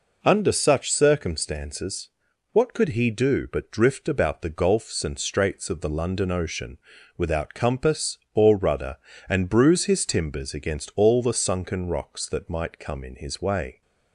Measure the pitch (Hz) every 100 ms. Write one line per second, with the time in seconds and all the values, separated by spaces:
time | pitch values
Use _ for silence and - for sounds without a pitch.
0 | _ _ 127 202 175 - - 131 - -
1 | 147 147 95 78 - 73 71 - 92 -
2 | - _ _ _ _ 208 254 - 202 110
3 | 120 104 131 107 64 78 - - 123 -
4 | - 135 80 78 87 80 87 110 - -
5 | 78 71 - - 98 - - 82 80 76
6 | 87 92 92 90 80 - 60 - _ -
7 | - - 87 78 71 - 120 131 156 151
8 | - - _ - 107 104 90 73 67 -
9 | _ - - 95 90 110 143 175 - 196
10 | - 101 78 67 67 73 80 76 - -
11 | 107 123 120 110 - 92 87 95 87 76
12 | - - - 73 - 82 82 - - 71
13 | 65 65 71 - 95 98 65 - _ _
14 | _